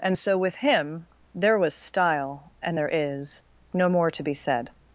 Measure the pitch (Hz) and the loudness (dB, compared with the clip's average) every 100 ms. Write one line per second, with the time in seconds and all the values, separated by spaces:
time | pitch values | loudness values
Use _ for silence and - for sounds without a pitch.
0 | 190 185 - 190 185 - 277 220 147 165 | 2 2 2 0 0 0 2 2 0 -8
1 | 165 _ _ 180 202 220 165 - - 196 | -14 _ _ -2 2 2 2 0 -2 2
2 | 175 151 139 143 - _ - 165 151 160 | 2 2 -2 -8 -18 _ -4 -2 0 0
3 | 147 139 143 - _ _ _ 180 180 180 | -2 -4 -4 -4 _ _ _ 0 2 2
4 | 165 - 147 139 - 123 127 _ _ | 0 0 -4 -2 0 -2 -2 _ _